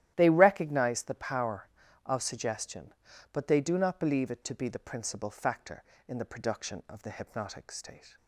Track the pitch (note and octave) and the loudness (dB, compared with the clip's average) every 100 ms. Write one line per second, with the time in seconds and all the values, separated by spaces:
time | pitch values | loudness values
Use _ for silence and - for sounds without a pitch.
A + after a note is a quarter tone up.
0 | _ - E3+ D#3+ G3 G3 D#3 C#3+ A#2+ A#2 | _ 6 6 10 8 8 -4 0 0 -2
1 | - C3 - C3+ A#2 G2+ - _ - _ | -8 -10 -6 -2 -2 -4 -14 _ -20 _
2 | - C3 - A#2+ A#2 A2 - - C2 _ | -4 -2 -2 -4 -4 -4 -8 -12 -16 _
3 | - - - D3 - D3 C#3+ F3+ F#3 - | -20 -20 -8 -8 2 2 4 0 0 0
4 | D#3+ C#3 C3 A#2+ - C3 B2 B2 - A#2+ | 0 0 -2 -6 -10 -6 -6 -6 -10 -8
5 | G#2+ G#2 G#2+ - C3 - - - _ - | -8 -8 -10 -4 -4 -4 -12 -18 _ -20
6 | - B2 A2 A2+ A2+ G#2+ - G2 - - | -12 -8 -8 -6 -6 -6 -8 -12 -14 -14
7 | A2 - G2+ A#2 G2+ - - - - - | -14 -12 -10 -8 -8 -12 -14 -16 -16 -20
8 | - - | -20 -20